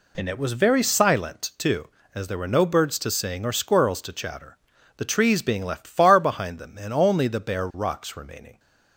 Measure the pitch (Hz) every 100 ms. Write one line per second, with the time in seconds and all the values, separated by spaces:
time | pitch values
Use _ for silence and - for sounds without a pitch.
0 | _ - 92 101 135 120 202 262 - -
1 | 208 127 80 - - _ 156 90 - _
2 | _ 101 92 92 90 131 180 170 156 -
3 | 120 - 98 90 113 120 - 196 120 87
4 | - 87 90 71 - _ _ _ _ _
5 | - - 226 202 - 101 92 82 - -
6 | 175 190 156 - 92 85 67 104 104 127
7 | 190 185 127 110 101 92 92 87 101 76
8 | - - 71 - - - _ _ _